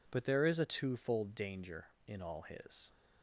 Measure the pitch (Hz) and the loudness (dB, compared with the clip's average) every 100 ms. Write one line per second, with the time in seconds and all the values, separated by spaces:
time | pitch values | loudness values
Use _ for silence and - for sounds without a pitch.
0 | - 127 131 135 160 165 151 - 135 123 | -2 -2 2 6 6 4 2 2 0 0
1 | - 113 101 107 101 95 90 80 - _ | 2 2 0 -2 -2 -2 -6 -8 -12 _
2 | - 104 85 80 80 82 - - - _ | -10 -6 -6 -6 -8 -14 -10 -8 -10 _
3 | _ _ | _ _